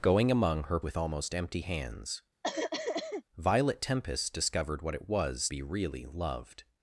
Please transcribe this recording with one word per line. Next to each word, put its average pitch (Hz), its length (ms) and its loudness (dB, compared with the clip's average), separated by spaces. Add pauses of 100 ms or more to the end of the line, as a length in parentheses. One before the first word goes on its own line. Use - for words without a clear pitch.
Going 107 300 6
among 85 320 4
her 85 180 2
with 76 140 -4
almost 80 400 -2
empty 90 240 -2
hands, 78 640 -4 (1160)
Violet 113 420 4
Tempest - 540 -2
discovered 78 480 -2
what 80 100 -2
it 92 160 -8
was 80 400 0
be 69 140 -4
really 69 440 -4
loved. 67 580 -6 (200)